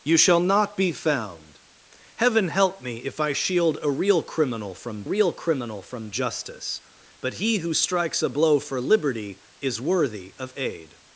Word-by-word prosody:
"You 165 +3 +4
shall 170 +1 +8
not 200 +3 +2
be 190 -2 +2
found. 100 - -4 0.6
Heaven 225 -6 +3
help 195 +1 +2
me, 120 -2 -6
if 135 +5 -8
I 150 -1 +1
shield 170 0 +2
a 145 - +1
real 180 +4 +2
criminal 115 - -2
from 105 +1 -10
real 195 - +1
criminal 120 - -3
from 110 -1 -10
justice; - - -4 0.4
but 130 - -3
he 215 +3 +1
who 165 -1 -3
strikes 175 +1 +1
a - - +2
blow 150 0 +4
for 130 -1 -5
liberty 120 - 0 0.2
is 130 -4 -2
worthy 130 - -1
of 130 -1 -9
aid." 80 - -6
145 Hz, 165 wpm, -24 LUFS, 115-180 Hz, 0.6 s, shall